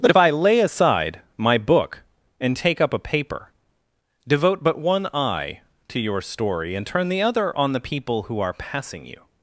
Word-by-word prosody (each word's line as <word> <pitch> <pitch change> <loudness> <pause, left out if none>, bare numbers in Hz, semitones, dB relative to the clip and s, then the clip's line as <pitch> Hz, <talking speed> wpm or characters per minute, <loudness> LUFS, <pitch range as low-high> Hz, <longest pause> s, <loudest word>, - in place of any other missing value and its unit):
But 245 - +7
if - - +7
I 175 -3 +8
lay 200 +10 +4
aside 190 -8 +2 0.2
my 115 +2 +3
book 105 - +1 0.4
and 125 0 0
take 165 +3 0
up 150 -4 +3
a - - 0
paper, 150 -2 -4 0.8
devote 155 +5 +2
but 165 -1 +1
one 190 +4 0
eye 140 -2 -3 0.3
to 125 - -5
your 105 -4 -2
story 95 -3 -4
and 100 - -6
turn 180 0 -1
the 190 +1 -1
other 220 -5 +1
on 140 -1 +1
the 130 - -2
people 125 -6 -4
who 110 0 -7
are 90 -2 -2
passing - - -9
you. - - -17
145 Hz, 190 wpm, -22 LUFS, 115-180 Hz, 0.8 s, I